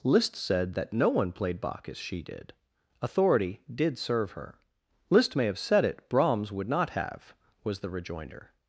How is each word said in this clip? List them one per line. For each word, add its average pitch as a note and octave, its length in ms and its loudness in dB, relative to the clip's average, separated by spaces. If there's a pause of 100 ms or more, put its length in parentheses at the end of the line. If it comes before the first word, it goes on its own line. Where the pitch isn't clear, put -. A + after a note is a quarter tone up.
"Liszt F#3 320 4
said F#2 380 -2
that - 200 -4
no A#2 160 4
one A#2+ 220 0
played F2+ 300 -4
Bach - 260 -8
as - 100 -10
she - 240 -8
did." - 320 -14 (480)
Authority B2 600 2 (120)
did C#3 240 0
serve A2+ 340 -2
her. - 280 -14 (500)
"Liszt G#3+ 280 6
may B2+ 100 4
have G2 140 -2
said G#3 260 4
it; - 240 -4
Brahms A#2+ 420 2
would G2 160 -4
not D#3 240 -2
have;" - 420 -6 (300)
was G2+ 160 -4
the F#2 100 -8
rejoinder. E2+ 600 -10 (160)